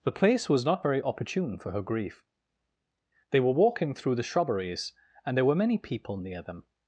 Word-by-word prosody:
The - - 0
place 225 +5 +3
was 135 -5 +3
not 190 - +1
very 140 -2 +1
opportune 185 -2 -3
for 100 - -9
her 100 +2 -3
grief. 110 -1 -5 1.1
They 135 - +6
were 130 0 +4
walking 175 - +3
through 130 -1 -1
the 120 - -2
shrubberies, 95 - -2 0.3
and 125 - -2
there 130 - +5
were 145 +2 +5
many 220 +4 +2
people 115 - -8
near 90 -1 -9
them. 85 0 -13
130 Hz, 190 wpm, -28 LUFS, -, 1.1 s, They